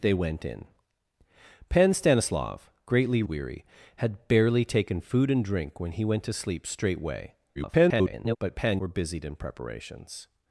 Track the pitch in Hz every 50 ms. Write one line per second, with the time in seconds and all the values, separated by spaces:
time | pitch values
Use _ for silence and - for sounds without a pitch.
0 | - 104 98 90 90 80 82 80 - 67 57 50 - - _ _ _ _ _ _
1 | _ _ _ _ _ _ _ _ - - - _ - _ - 175 185 190 185 -
2 | - 165 135 117 - - 90 76 62 53 50 - - _ _ _ _ - 120 123
3 | 131 120 123 117 107 87 78 73 69 64 - - _ _ _ - - - _ -
4 | - 117 104 - _ _ 120 110 110 117 117 120 120 - - 110 98 - 98 87
5 | - - - 127 135 135 135 127 107 98 101 90 78 69 _ - 87 85 82 107
6 | 110 107 107 107 - - 107 - - 104 90 78 - - - - - 98 90 78
7 | 80 80 65 50 50 - _ _ _ _ _ - 71 - - 160 170 180 127 113
8 | 95 - - - - 117 117 _ 104 90 - - - 113 101 95 95 87 87 95
9 | 87 80 90 80 71 73 71 - - 73 - - 62 58 57 57 - - - 60
10 | - - - - - _ _ _ _ _